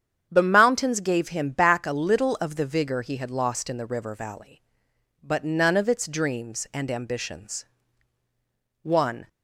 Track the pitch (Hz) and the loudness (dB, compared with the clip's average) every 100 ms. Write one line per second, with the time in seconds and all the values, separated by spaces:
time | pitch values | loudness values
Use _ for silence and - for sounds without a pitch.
0 | _ _ _ 175 185 202 233 254 262 220 | _ _ _ 2 6 8 8 4 0 -2
1 | 185 175 170 170 143 135 175 175 151 143 | 0 0 0 -4 -4 2 4 4 0 -4
2 | 165 220 262 247 165 151 139 160 143 127 | 0 2 2 -2 -4 -4 -2 -2 -2 -4
3 | 120 131 127 127 123 117 - 120 117 120 | -4 -8 -6 -2 -2 -2 -8 -8 -4 -6
4 | 110 107 110 101 - - _ _ _ _ | -6 -8 -10 -10 -18 -20 _ _ _ _
5 | _ _ 143 151 151 160 165 190 208 240 | _ _ -6 -4 -2 2 4 4 2 -2
6 | - 151 156 120 117 110 - 143 135 120 | -2 -2 -2 -2 -8 -10 -8 -6 -4 -6
7 | 120 123 - 80 107 - - _ _ _ | -4 -6 -6 -10 -12 -12 -12 _ _ _
8 | _ _ _ _ _ _ _ _ 156 165 | _ _ _ _ _ _ _ _ 2 2
9 | 131 117 - _ | 2 -2 -14 _